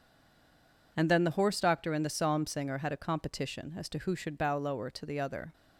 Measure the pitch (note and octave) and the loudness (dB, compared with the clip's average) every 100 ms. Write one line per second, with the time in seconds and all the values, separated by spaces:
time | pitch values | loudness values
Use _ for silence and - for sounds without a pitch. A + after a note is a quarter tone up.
0 | _ _ _ _ _ - _ _ _ - | _ _ _ _ _ -20 _ _ _ 0
1 | D#3+ E3+ F3 E3+ G3+ G3 F#3 E3 E3 D3+ | 6 6 6 4 2 4 2 2 0 0
2 | D3+ - D#3+ D3+ D3+ - C#3 C3+ D3 C#3+ | 0 0 2 2 0 -4 -4 -4 -4 -4
3 | - D#3+ C#3+ - C#3 - - E3+ - D#3 | -2 -2 -4 -6 -6 -6 -8 -8 -6 -4
4 | - F3+ E3 D3 D3 C#3+ C#3+ C3+ B2 - | -2 -2 -4 -2 0 0 -2 -2 -6 -8
5 | D3+ C#3+ C#3 - E3 _ _ | -6 -4 -4 -6 -10 _ _